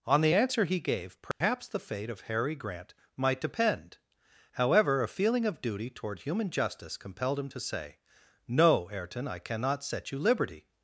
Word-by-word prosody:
On 145 +5 +5
the 155 +2 +6
answer 230 +2 +4
he 185 0 0
gave, 95 - -3
perhaps - - -1
the - - -4
fate 105 +2 -7
of 110 - -8
Harry 115 +8 -1
Grant 105 -8 -9 0.2
might 130 0 +1
depend! 220 - 0 0.5
However, 135 +1 +5
a 120 - +1
feeling 225 - +1
of 205 - -3
duty 115 0 -3
toward 105 -6 -8
human 185 - -2
justice - - -2
compelled 130 +9 -3
him 140 0 -4
to 135 - -9
say: - - -5 0.5
"No, 130 - +6
Ayrton, 100 +8 -6
I - - -6
cannot 135 +5 -2
set - - -5
you 135 - -5
liberty." 150 - +1
130 Hz, 175 wpm, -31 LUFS, 110-165 Hz, 0.5 s, the